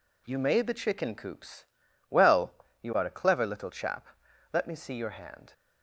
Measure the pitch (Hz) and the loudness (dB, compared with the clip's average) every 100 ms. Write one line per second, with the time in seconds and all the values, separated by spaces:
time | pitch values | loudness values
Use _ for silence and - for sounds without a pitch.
0 | _ _ - 135 135 202 240 - 226 196 | _ _ -6 -2 2 2 2 -2 -4 -2
1 | 127 104 98 - - - _ _ _ _ | -4 -6 -10 -10 -16 -20 _ _ _ _
2 | _ 143 185 95 87 _ - _ 117 110 | _ 6 8 6 2 _ -20 _ -4 -2
3 | 87 - 185 147 110 104 92 - - - | -2 0 2 2 0 -2 -8 -6 -6 -8
4 | - _ _ _ _ 160 - 156 - 123 | -14 _ _ _ _ -4 -4 -10 -8 -6
5 | 113 101 87 - - _ _ _ | -6 -8 -16 -18 -20 _ _ _